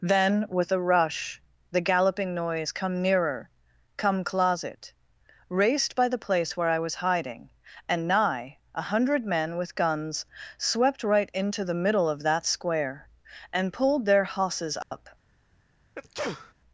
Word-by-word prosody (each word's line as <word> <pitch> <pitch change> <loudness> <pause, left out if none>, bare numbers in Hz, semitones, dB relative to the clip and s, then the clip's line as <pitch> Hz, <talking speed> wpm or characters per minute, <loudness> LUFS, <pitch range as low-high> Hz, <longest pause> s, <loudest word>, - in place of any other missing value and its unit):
Then 195 +3 +3
with 180 -1 -1
a 190 - +3
rush 180 -3 +1 0.3
the 180 0 +2
galloping 185 0 +2
noise 165 -2 -2
come 185 -1 -3
nearer, 185 -3 +1 0.5
come 195 -3 +1
closet; 185 - -1 0.6
raced 210 +10 +2
by 250 0 +3
the 250 0 -2
place 175 -7 -1
where 170 -1 +1
I 165 0 +2
was 165 +2 -4
hiding, 160 - -2 0.4
and 170 -1 -1
nigh 180 - +1
a 165 - -4
hundred 250 - +1
men 170 -2 -1
with 180 0 -5
guns 155 -2 -1 0.3
swept 260 +2 +1
right 205 -1 +3
into 200 +1 -2
the 175 - -2
middle 185 0 +2
of 150 -1 -3
that 160 +2 +1
square 150 -5 -1 0.4
and 185 0 -1
pulled 270 -2 +1
their 200 -1 +6
hosses 175 -5 -2
up. - - -11
180 Hz, 140 wpm, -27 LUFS, 165-200 Hz, 0.6 s, their